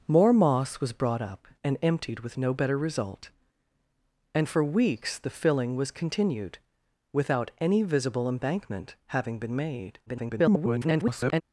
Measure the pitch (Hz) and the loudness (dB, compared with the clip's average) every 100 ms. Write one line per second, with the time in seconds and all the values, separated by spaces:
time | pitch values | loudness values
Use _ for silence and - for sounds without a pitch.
0 | - 156 214 240 160 131 135 - 131 110 | 4 6 8 6 6 4 -2 -4 -6 -2
1 | 123 117 104 98 - - 143 135 165 165 | -2 -2 -6 -10 -18 -6 -4 0 0 0
2 | - 113 117 - 127 131 135 139 160 143 | -4 -8 -8 -2 -2 0 0 0 -2 -2
3 | 101 92 - _ _ _ _ _ _ _ | -4 -8 -18 _ _ _ _ _ _ _
4 | _ _ _ 151 156 165 147 180 240 117 | _ _ _ -2 0 0 0 2 2 0
5 | - - - - 165 143 123 127 135 - | -6 -8 -10 0 2 2 0 -2 -4 -4
6 | 165 - 208 113 92 - _ _ _ _ | -4 0 0 -2 -8 -12 _ _ _ _
7 | _ 143 143 131 113 _ 165 208 202 147 | _ -2 0 0 -2 _ 0 2 2 0
8 | 131 123 123 123 131 190 - 98 92 - | 0 -2 -2 -2 -2 -4 -4 -8 -8 -18
9 | - 131 120 113 113 123 160 120 92 - | -4 -4 -4 -6 -4 -4 -4 -8 -12 -16
10 | - 123 117 110 - 185 120 120 147 156 | -12 -8 -6 2 4 4 2 0 2 2
11 | 127 120 127 160 _ | 0 -2 -2 -2 _